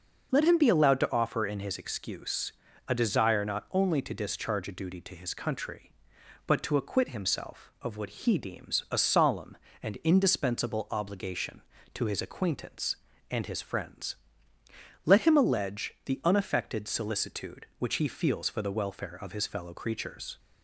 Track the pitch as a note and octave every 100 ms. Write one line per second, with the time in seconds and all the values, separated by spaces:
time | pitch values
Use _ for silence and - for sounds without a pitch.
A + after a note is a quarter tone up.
0 | _ _ _ C4 D#4 E4+ C#4 D#3+ D3 C3
1 | - B2+ A2+ A#2 G#2 G2+ G2 - - -
2 | - F2+ C#2+ - - _ _ - - A#2+
3 | A2+ B2 A2+ G#2+ G#2 G2+ - F#3 G3 D3+
4 | - G#2+ G#2 - - G#2 F#2+ F2+ F#2+ F2+
5 | - F2 F2+ - - C3+ - E2+ - _
6 | _ _ - - - C#3+ - C#3+ - -
7 | B3 A#2 F#2 - - - - _ B2 G#2
8 | G2+ - - F3+ F#2 E2+ D#2+ - - A#2
9 | - F3 D3+ F#2+ - - - - A2 G#2
10 | D#3+ F#3+ F#3+ - C3+ A#2 A#2+ A2 - A2
11 | G2+ G2 F#2+ F#2 - - - - - -
12 | A2 G2+ G#2+ - F#3 - - - - -
13 | _ _ _ A#2+ G#2+ F2+ - A2+ E2 -
14 | - - _ _ _ _ _ - - -
15 | - G#3 E4 D4+ G#3+ A2+ G2 G2+ - -
16 | - C3 E3 G3 F#3+ B2+ - A2 G2+ -
17 | G#2+ G#2+ G2 - F2+ - - _ A#2+ -
18 | D3+ - D#3 F2+ - - G2+ G2+ G2 -
19 | F#2 F2 G2 G#2 - F#2+ F2 E2+ A#2 A2
20 | - - - - _ _